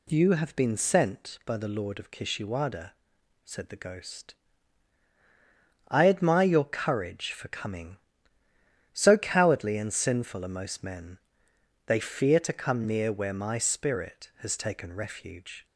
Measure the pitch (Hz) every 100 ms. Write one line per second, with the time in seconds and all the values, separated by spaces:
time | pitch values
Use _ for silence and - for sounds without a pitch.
0 | - 156 180 165 160 - 123 107 - 185
1 | 113 - - - - 110 107 104 101 98
2 | - - 101 - 104 123 147 85 85 _
3 | _ _ _ _ - - 90 98 90 90
4 | - - - _ _ _ _ _ _ _
5 | _ _ _ _ _ _ _ _ _ 131
6 | 180 190 170 170 190 160 139 - - 120
7 | 90 110 - - - - 110 90 82 95
8 | _ _ _ _ _ _ _ _ _ -
9 | - 214 - 185 180 139 104 104 107 -
10 | - 123 117 98 92 92 95 - 98 92
11 | 85 92 _ _ _ _ _ _ - 113
12 | - - 135 160 - - - 123 110 110
13 | 110 101 98 98 - 117 - - 147 110
14 | 85 - - _ 107 - 110 95 87 90
15 | 104 - - 87 - - _